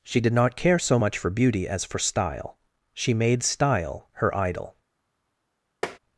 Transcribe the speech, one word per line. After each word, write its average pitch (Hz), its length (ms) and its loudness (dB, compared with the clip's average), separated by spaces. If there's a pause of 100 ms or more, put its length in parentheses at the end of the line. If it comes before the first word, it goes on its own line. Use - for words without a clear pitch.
She - 160 0
did 117 140 2
not 120 220 2
care 175 240 2
so 131 200 2
much 107 220 2
for - 120 -4
beauty 107 380 0
as - 180 -4
for - 140 -8
style; - 580 -4 (360)
she - 200 -2
made 117 300 2
style 87 720 -2
her - 220 0
idol. 92 400 -4 (1400)